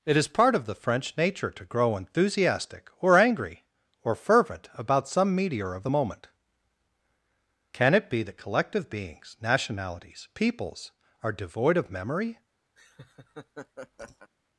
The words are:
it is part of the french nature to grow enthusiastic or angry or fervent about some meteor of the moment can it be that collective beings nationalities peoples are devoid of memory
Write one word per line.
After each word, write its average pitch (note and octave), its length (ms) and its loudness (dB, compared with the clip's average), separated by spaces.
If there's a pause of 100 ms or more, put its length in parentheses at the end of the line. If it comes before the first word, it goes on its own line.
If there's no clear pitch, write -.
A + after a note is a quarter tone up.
it D3 120 4
is D3+ 100 2
part A#3 280 4
of A#2+ 100 -2
the G2+ 100 -6
french B2+ 400 -2
nature E3+ 360 -2
to - 140 -16
grow A#2 300 0
enthusiastic D#3+ 920 -2 (120)
or F3+ 180 8
angry F#3 440 0 (400)
or A2+ 120 0
fervent G3+ 580 2
about C3+ 340 0
some F#3+ 280 0
meteor A#2+ 400 -4
of F#2+ 100 -12
the B2+ 100 -4
moment C3+ 400 -2 (1400)
can C3+ 240 4
it G#3 160 0
be A2+ 140 -2
that G2 120 -12
collective C#3+ 540 -4
beings F#2 500 -12
nationalities G2 920 -4
peoples - 560 -6 (320)
are A2 80 -4
devoid A2+ 460 -2
of C#3+ 160 -4
memory D#3 480 -8 (2250)